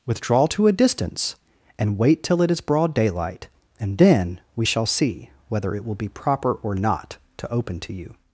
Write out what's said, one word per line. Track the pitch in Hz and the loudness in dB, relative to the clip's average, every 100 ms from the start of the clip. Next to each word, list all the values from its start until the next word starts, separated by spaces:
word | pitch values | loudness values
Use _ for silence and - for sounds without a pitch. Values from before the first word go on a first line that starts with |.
Withdraw | - 113 - 120 156 | -4 -4 2 4 4
to | - 214 | 4 2
a | |
distance, | 190 247 - 87 - - - _ _ _ - | 4 2 2 -6 -4 -8 -10 _ _ _ -2
and | 107 101 | -2 2
wait | 120 160 | 2 2
till | - 175 | 0 0
it | 170 | 2
is | 170 | 0
broad | - 151 165 | 0 0 2
daylight, | 135 110 87 87 90 - _ _ _ | 2 0 0 -6 -8 -20 _ _ _
and | 101 98 | -6 4
then | 190 131 90 90 _ | 6 6 0 -6 _
we | - | -4
shall | 113 113 113 | -2 0 -2
see | - 143 87 - _ _ | 0 -2 -2 -16 _ _
whether | 107 98 104 | -4 -2 -4
it | 117 | -6
will | 104 | -6
be | 107 | -8
proper | - - 139 127 | -4 -2 0 0
or | - 110 95 | -2 -4 -2
not | 107 95 - - _ - | 0 -2 -6 -20 _ -14
to | - | -6
open | 120 - 87 | -4 -4 -10
to | - | -10
you." | 92 71 - _ | -12 -12 -18 _